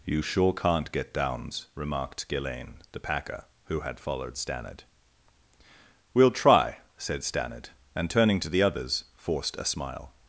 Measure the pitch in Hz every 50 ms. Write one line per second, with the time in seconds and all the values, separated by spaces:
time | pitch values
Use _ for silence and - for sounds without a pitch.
0 | _ - 76 78 78 - - 98 92 95 92 - - 87 85 80 73 - - 71
1 | 65 - - 73 71 65 64 60 62 64 - - - _ _ 73 76 73 71 69
2 | 65 62 - - - - 73 69 69 67 62 62 62 - 60 - - _ - -
3 | - - 76 71 - - - - - _ _ _ _ - 85 76 - 64 62 -
4 | - - 69 65 65 64 62 - - - 67 60 57 50 - - - _ _ _
5 | _ _ _ _ _ _ _ _ _ _ _ _ - - - - - _ _ _
6 | _ _ _ 123 131 127 123 - - 147 120 82 60 57 - - - _ _ -
7 | - - 78 71 - - - 73 62 60 58 60 - - - _ _ _ _ 80
8 | 85 85 - 117 113 110 101 90 - 87 82 90 98 98 - 71 65 64 - -
9 | - _ _ _ - - 80 71 69 - - - - - - 78 69 65 64 -
10 | 62 - _ _ _